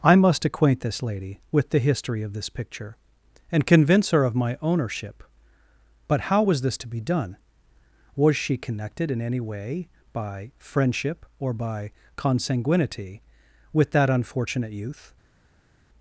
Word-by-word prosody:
I 170 +3 +10
must 185 -6 +6
acquaint 150 -4 +3
this 120 +1 -4
lady 100 -4 -7
with 150 -4 +2
the 150 - +3
history 120 -5 0
of 105 -2 -8
this 105 -1 -6
picture, 115 -2 -10 0.5
and 150 -5 +2
convince 175 +5 +7
her 155 -4 +5
of 125 -3 +1
my 125 0 -1
ownership. 155 - -2 0.8
But - - +2
how 200 +2 +3
was 185 -10 +3
this 135 -2 -1
to 125 - -10
be 115 0 -7
done? 110 - -3 0.8
Was 150 0 +5
she 135 - -1
connected 120 +7 -6
in 120 -3 -2
any 120 +2 -3
way, 115 - -7 0.2
by 105 0 -8
friendship 140 +4 -1
or 130 -2 -2
by 110 -2 -6 0.3
consanguinity, 125 - 0 0.5
with 150 -3 +3
that 140 -3 +5
unfortunate 125 -2 -2
youth? 115 +7 -10
125 Hz, 145 wpm, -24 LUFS, 110-150 Hz, 0.8 s, I